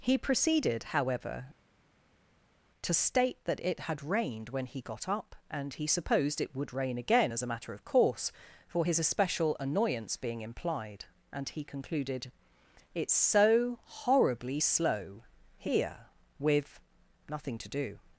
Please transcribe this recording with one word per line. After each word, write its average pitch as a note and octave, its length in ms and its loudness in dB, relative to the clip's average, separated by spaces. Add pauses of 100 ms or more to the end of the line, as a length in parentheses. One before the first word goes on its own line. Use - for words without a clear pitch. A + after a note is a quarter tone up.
He C4 140 4
proceeded, B3+ 680 2
however, B2+ 600 -2 (1400)
to E3+ 140 0
state - 500 2
that D#3+ 160 -2
it - 200 -2
had D3 220 -4
rained C#3 460 -2
when C3 160 -2
he B2+ 160 -8
got - 260 -8
up, G3+ 280 -4 (160)
and C#3+ 240 -6
he D3+ 100 -4
supposed D#3 560 0
it - 140 -4
would C#3 180 -4
rain B2+ 240 -2
again E3+ 340 2
as A#2+ 140 -4
a A#2+ 40 -4
matter A#2 260 -6
of G#2 100 -12
course, - 480 2 (380)
(for E3+ 160 0
his D#3+ 160 2
especial E3 600 0
annoyance C#3 600 -2
being A#2 240 -4
implied,) A2+ 640 -6 (260)
and C#3 160 -6
he D3 160 -6
concluded: C3+ 680 -4 (600)
"It's D#3+ 200 0
so A3+ 720 4
horribly D3 760 2
'slow' G#2+ 640 0 (340)
here, F#3+ 520 -2 (320)
with D3 400 0 (480)
nothing C3+ 300 -4
to - 100 -10
do." A2 320 -4 (180)